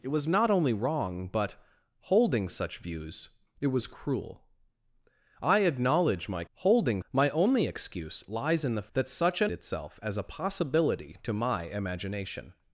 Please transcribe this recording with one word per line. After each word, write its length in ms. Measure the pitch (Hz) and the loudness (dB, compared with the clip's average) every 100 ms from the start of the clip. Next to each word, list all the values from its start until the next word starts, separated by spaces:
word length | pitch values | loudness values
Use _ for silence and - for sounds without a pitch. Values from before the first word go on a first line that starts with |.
It 60 | 135 | 0
was 200 | 151 147 | 0 2
not 220 | 185 226 | 2 4
only 240 | 196 147 | 4 4
wrong, 540 | 107 123 160 95 90 92 | 2 0 0 -2 -4 -2
but, 280 | 110 101 - _ _ _ _ | -2 -2 -4 _ _ _ _
holding 480 | - 196 233 123 92 | 2 4 4 2 -2
such 300 | - 87 - | -2 -4 -4
views, 500 | 85 80 78 - - _ _ _ | -8 -8 -8 -10 -14 _ _ _
it 80 | 143 | 0
was 180 | 127 | 0
cruel." 600 | - - - 123 - - _ _ _ _ _ _ _ _ _ _ | -2 -4 -4 -4 -4 -14 _ _ _ _ _ _ _ _ _ _
"I 180 | 135 208 | 2 4
acknowledge 680 | 190 131 127 156 165 92 - | 2 2 2 4 2 0 -2
my 160 | 90 87 | -6 -6
holding; 480 | _ 190 240 156 98 - | _ 2 4 4 0 -2
my 200 | 131 143 | 0 2
only 360 | 156 202 262 120 | 2 2 2 0
excuse 640 | - - 90 78 - - | -2 -6 -4 -6 -6 -4
lies 380 | 110 139 165 139 | -4 0 0 0
in 80 | |
the 160 | 110 - | -2 -2
that 140 | - 127 | -2 0
such 340 | - 175 - | 2 2 2
an 100 | 175 | -2
itself 500 | - - 85 76 - | -2 -6 -6 -8 -8
as 120 | 107 101 | -4 -4
a 140 | - | -6
possibility 880 | - 185 - 151 156 151 95 73 - | -6 -4 -2 0 2 2 0 -6 -10
to 100 | - | -4
my 300 | 101 123 101 | -2 -2 -2
imagination. 920 | 85 104 95 90 98 101 95 - 67 - _ | -4 -4 -4 -4 -6 -6 -8 -10 -14 -20 _